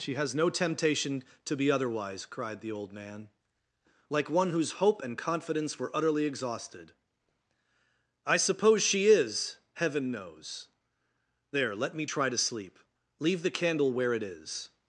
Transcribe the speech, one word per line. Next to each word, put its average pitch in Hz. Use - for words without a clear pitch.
'She 135
has 135
no 160
temptation 151
to 156
be 139
otherwise,' 113
cried 107
the 110
old 104
man, 104
like 147
one 180
whose 160
hope 208
and 120
confidence 156
were 123
utterly 151
exhausted. 117
'I 165
suppose 202
she 202
is. 139
Heaven 143
knows. 87
There, 123
let 139
me 156
try 139
to 123
sleep. 104
Leave 170
the 175
candle 151
where 123
it 110
is. 80